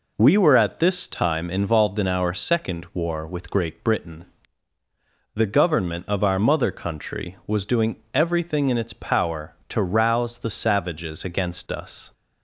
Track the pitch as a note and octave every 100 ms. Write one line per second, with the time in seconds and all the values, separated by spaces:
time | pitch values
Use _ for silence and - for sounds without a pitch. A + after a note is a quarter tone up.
0 | _ - A#2+ G3 F3 B2+ G#2 - F3 F3+
1 | - - F2 D#2+ E2+ F#2 G2+ A2+ G#2 G2+
2 | F#2+ F#2 F2+ F2 - E3+ - E2+ E2 F2+
3 | E2+ D#2+ D#2+ F2 - G2+ E2+ - - A2
4 | E2+ D#2+ - _ _ _ _ _ _ _
5 | _ _ _ G#2+ G#2+ C#3 E3+ C#3+ F2+ E2+
6 | - G#2 G2+ F#2+ A2 D3+ A2+ - F2 D#2
7 | - E2 E2 F#2 - G#2+ F#2+ A#2 A2+ -
8 | _ C3 E3+ E3+ E3+ D3+ C#3 A#2+ A2 -
9 | - A#2 F2 D#2+ D2+ _ _ A#2 F#2 G#2+
10 | A2+ A#2+ A#2+ - A2+ - A2+ G2+ F2 D#2+
11 | E2 D#2 F#2 E2+ F2+ F2 - D#2+ - -
12 | - _ _ _